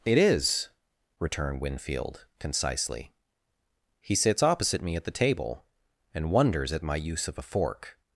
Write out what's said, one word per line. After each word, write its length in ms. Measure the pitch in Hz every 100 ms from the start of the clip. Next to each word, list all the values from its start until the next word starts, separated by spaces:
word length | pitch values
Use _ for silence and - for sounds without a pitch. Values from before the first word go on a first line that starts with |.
"It 140 | 117 123
is," 520 | 202 95 - - - _ _ _ _ _
returned 420 | 82 - 71 67
Winfield, 640 | 69 67 - 65 - - - _
concisely. 720 | 76 - 71 64 - 58 - _ _ _ _ _ _ _ _ _
"He 140 | -
sits 260 | 101 110 104
opposite 400 | 151 175 - 98
me 140 | 87
at 80 | 82
the 80 | -
table, 520 | - 127 127 60 58 _ _ _ _ _
and 180 | 82 78
wonders 420 | 101 143 78 67
at 80 | 78
my 140 | 78
use 320 | 76 78 82 -
of 100 | -
a 60 |
fork. 560 | - 101 85 - - - _